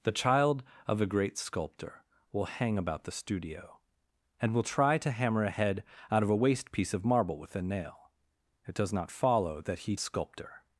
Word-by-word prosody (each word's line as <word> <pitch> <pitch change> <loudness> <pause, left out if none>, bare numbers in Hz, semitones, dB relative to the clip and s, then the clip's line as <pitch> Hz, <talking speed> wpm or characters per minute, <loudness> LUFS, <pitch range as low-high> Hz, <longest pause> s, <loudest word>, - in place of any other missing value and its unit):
The 110 - +2
child 135 +4 +4 0.2
of 110 - +1
a 105 - +4
great 100 0 0
sculptor - - -6 0.3
will 100 -2 -3
hang 115 -4 +1
about 80 -5 -3
the - - -9
studio, 85 -6 -7 0.6
and 115 -1 +1
will 115 - +4
try 145 +2 +4
to 155 -1 -1
hammer 115 -3 +1
a 100 - 0
head 105 0 0 0.3
out 110 0 +4
of 105 - +1
a 105 - +5
waste 130 +4 +3
piece 95 0 -1
of 95 - -5
marble 115 -10 +3
with 75 +5 -15
a 100 - -2
nail; 90 -3 -6 0.6
it - - -10
does - - -1
not - - -3
follow 75 -1 +2
that 85 +2 -6
he 105 - -1
a - - -7
sculptor. - - -6
105 Hz, 200 wpm, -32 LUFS, 95-125 Hz, 0.6 s, a